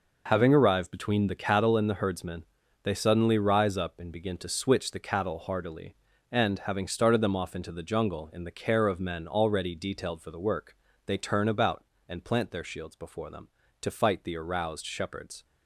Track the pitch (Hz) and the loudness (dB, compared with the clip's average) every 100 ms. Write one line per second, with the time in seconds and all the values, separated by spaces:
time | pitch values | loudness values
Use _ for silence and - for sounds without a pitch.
0 | _ _ - 107 123 147 113 92 87 - | _ _ 2 4 8 8 6 4 -2 -8
1 | - 104 98 90 - 104 113 113 107 98 | 0 2 2 -2 2 4 6 4 2 0
2 | 98 87 87 85 - _ _ _ 104 95 | -2 -4 -8 -10 -14 _ _ _ -4 0
3 | 110 110 113 110 101 101 104 95 82 - | 4 4 4 4 4 4 4 0 -6 -8
4 | 87 85 92 87 85 - - 127 - 95 | -12 -8 -8 -8 -6 -4 2 2 2 -10
5 | - 101 90 80 - 92 85 80 92 _ | -4 -2 -2 -6 -6 -6 -6 -12 -14 _
6 | _ _ _ 123 107 98 - 98 92 - | _ _ _ 0 2 0 -4 -6 -6 2
7 | 117 117 107 95 90 92 90 85 82 110 | 4 4 2 0 -4 -8 -10 -10 -2 0
8 | 110 78 78 85 85 - - 113 107 87 | 0 -2 -10 -12 -12 -6 0 2 2 0
9 | 90 85 82 107 110 101 90 85 98 98 | -4 -6 -4 2 2 2 -2 -4 -6 -4
10 | 90 82 - 80 101 85 - _ _ _ | -6 -8 -10 -6 -2 -2 -6 _ _ _
11 | - 98 - 104 107 110 107 78 _ _ | -6 -6 -2 0 0 2 0 0 _ _
12 | _ 87 - 120 98 87 - 87 80 - | _ -12 -2 -2 -2 -8 -10 -12 -14 -14
13 | 80 - 76 78 80 _ _ _ 101 - | -14 -10 -12 -14 -18 _ _ _ -8 2
14 | 110 90 - 82 82 90 82 80 - - | 2 2 -4 -8 -4 -4 -4 -8 -12 -8
15 | 92 - - - _ _ | -8 -8 -16 -20 _ _